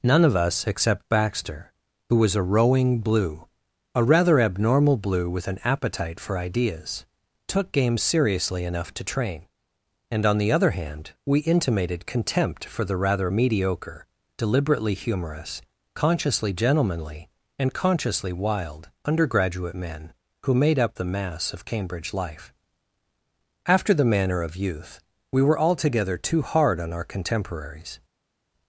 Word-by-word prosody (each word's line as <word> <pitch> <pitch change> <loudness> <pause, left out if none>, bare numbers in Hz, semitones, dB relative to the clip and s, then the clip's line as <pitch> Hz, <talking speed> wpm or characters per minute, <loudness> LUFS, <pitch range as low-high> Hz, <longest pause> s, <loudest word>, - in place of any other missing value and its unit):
None 155 +7 +6
of 150 - +4
us, 85 -1 +1
except - - 0
Baxter, 110 -2 -1 0.4
who 120 - +4
was 110 -3 +4
a 105 - +2
rowing 120 +5 +3
blue, 100 -8 -1 0.5
a 120 - +3
rather 160 +3 +6
abnormal 120 +7 +3
blue 95 -4 -2
with 90 0 -5
an 95 0 -4
appetite 120 - -2
for 95 -3 -5
ideas, 90 - -3 0.4
took 195 -1 -1
games 120 -5 +1
seriously 90 - +1
enough 85 -1 -6
to - - -6
train, 95 -11 -4 0.6
and 110 -2 -1
on 105 0 +4
the 105 +1 +1
other - - +4
hand 75 -3 -8 0.2
we 140 +1 +3
intimated 110 - 0
contempt 120 -2 -1
for - - -4
the 95 0 -3
rather 95 -1 +1
mediocre, 100 -3 -1 0.3
deliberately 115 -2 +1
humorous, 90 -7 -6 0.3
consciously 145 - +1
gentlemanly 85 - 0 0.3
and 130 -1 -1
consciously 170 - 0
wild 90 -5 -4 0.2
undergraduate 95 - 0
men 80 -3 -9 0.3
who 130 - +3
made 145 +2 +4
up 115 - +1
the 90 - -6
mass 90 -3 -4
of 85 - -16
Cambridge 90 -6 -6
life. 90 -5 -7 1.1
After 190 +3 +4
the 145 -4 +3
manner 95 -6 +1
of 85 +1 -8
youth 95 -6 -7 0.3
we 130 - +3
were 150 +3 +4
altogether 140 - +1
too 165 -2 0
hard 145 - +2
on 85 0 -6
our 85 0 -6
contemporaries. 85 -6 -6
105 Hz, 140 wpm, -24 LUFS, 90-130 Hz, 1.1 s, None